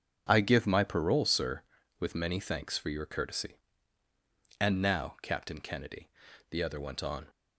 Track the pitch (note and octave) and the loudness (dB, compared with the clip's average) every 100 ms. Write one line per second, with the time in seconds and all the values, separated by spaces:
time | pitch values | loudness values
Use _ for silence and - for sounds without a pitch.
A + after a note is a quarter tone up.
0 | _ _ - A2 G2+ A#2+ A2 F#2+ G2 F2 | _ _ 4 4 8 4 6 2 2 0
1 | D#2+ C#3+ A#2+ - C2 C2+ _ _ _ _ | 2 2 2 0 -2 -6 _ _ _ _
2 | E2+ E2+ E2+ F2+ - D2+ - - D#2 D2 | -4 -2 -2 -4 -4 -6 -4 -6 -4 -6
3 | D2+ - C#2 - - - _ _ _ _ | -4 -4 -4 -4 -8 -12 _ _ _ _
4 | _ _ _ _ _ - G2+ F#2+ G2 F2 | _ _ _ _ _ 0 2 4 2 0
5 | C2+ - - E2 - D2+ - D2+ C#2+ - | -4 -10 -6 -6 -6 -10 -8 -8 -8 -12
6 | - _ - - _ E2 D#2+ D2 C#2+ C2+ | -16 _ -20 -20 _ -4 -2 -4 -8 -6
7 | D2 D#2 D#2+ _ _ | -4 -6 -10 _ _